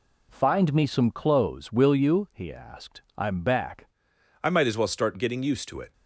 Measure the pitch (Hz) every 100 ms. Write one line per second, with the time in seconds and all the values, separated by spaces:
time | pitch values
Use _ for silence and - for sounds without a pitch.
0 | _ _ _ - 135 180 175 147 143 -
1 | 120 - 151 143 92 65 - 113 139 139
2 | 143 180 208 - 85 64 117 - - -
3 | _ - 104 92 85 127 73 - _ _
4 | _ _ _ _ 151 175 131 110 104 -
5 | 110 95 120 123 139 131 - 65 60 _